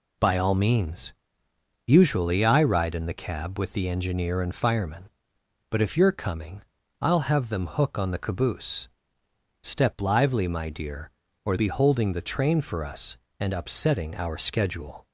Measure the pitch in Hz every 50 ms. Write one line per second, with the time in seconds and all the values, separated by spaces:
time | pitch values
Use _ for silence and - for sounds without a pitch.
0 | _ _ _ _ 107 98 92 92 90 95 98 95 101 110 123 117 90 78 85 -
1 | - - - _ _ _ _ _ _ _ _ _ _ _ _ _ _ - 127 175
2 | 185 143 - 95 87 85 90 95 107 113 120 147 160 127 98 85 85 85 - 85
3 | 82 82 82 - - - 82 76 78 87 95 95 98 - - 98 92 90 90 90
4 | 90 92 90 90 87 85 90 92 90 90 - - - 117 113 110 95 80 78 87
5 | 95 - _ _ _ _ _ _ _ _ _ _ _ _ - 104 107 98 - 156
6 | 185 196 185 - - 92 85 80 80 82 92 104 - _ _ _ _ _ _ _
7 | - 147 175 165 135 - 151 147 127 110 107 95 90 80 - - 147 - - -
8 | 95 95 90 - - - 90 92 131 123 95 - - - - - - - _ _
9 | _ _ _ _ _ _ _ _ _ _ _ _ - - - - 139 113 - -
10 | 98 95 104 117 135 135 127 110 95 90 85 82 80 80 76 - 78 73 71 76
11 | 80 - _ _ _ _ _ _ _ 107 95 98 110 98 - - 135 143 139 120
12 | 110 98 90 87 - - - - 135 147 165 165 147 - - 82 76 73 - -
13 | - - - - _ _ _ _ 101 95 95 87 - - - - - 156 143 -
14 | 80 78 - - 85 82 80 - - - - 113 104 92 - 85 73 73 - -
15 | _ _